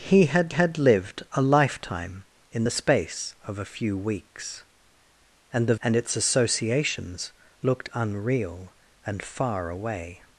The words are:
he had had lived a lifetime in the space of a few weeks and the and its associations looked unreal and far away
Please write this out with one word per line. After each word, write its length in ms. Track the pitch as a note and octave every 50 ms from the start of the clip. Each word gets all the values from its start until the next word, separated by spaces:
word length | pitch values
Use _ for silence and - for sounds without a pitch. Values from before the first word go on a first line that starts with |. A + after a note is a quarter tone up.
| -
he 220 | - F#3+ G3 F3+
had 300 | C3+ D3 F3+ F3 E3
had 300 | - D#3+ F3 F3 D#3+ D#3
lived 440 | C#3+ C3 A2 F#2+ F#2 G2+ - - - _ -
a 100 | C#3 C3+
lifetime 800 | C3+ C#3+ D3 C#3+ B2+ - - - - G2 F2 E2+ F2+ F#2 G2 - _ _ _ _ _
in 140 | - A#2 A2+
the 80 | A#2+
space 640 | - - - - C#3+ G#2+ E2 - - - - - - _ -
of 140 | - G2+ G2+
a 60 | G2
few 320 | - - - A#2+ G#2+ G2
weeks 640 | F#2+ G2 A2 G#2+ F2+ - _ _ - - - - - - _ _ _ _ _ _ _ _ _ _ _ _ _ _ _ _ _ -
and 140 | A#2+ A#2
the 80 | A#2 A#2 G#2+
and 120 | - A#2+ A2+
its 220 | A#2+ A#2 - -
associations 1160 | A2+ - - - C3+ A#2+ A2 - - A#2 A2 A#2+ C#3+ D3+ - - - F#2+ F2+ F2 E2+ - - - _ _ _ _ _
looked 280 | - C3 B2+ - - -
unreal 800 | - A#2+ A#2 G#2+ G2+ G2+ G#2 A#2+ C3+ B2+ G#2 E2+ E2+ F2 F#2 F#2 _ _ _ _ _ _ _
and 160 | A2 G2+ F#2
far 460 | - - - - C3+ B2 G#2+ F#2 F2 E2+
away 540 | F2 F#2 G#2 A#2 A2 F2+ E2 F2 F#2 - - _ _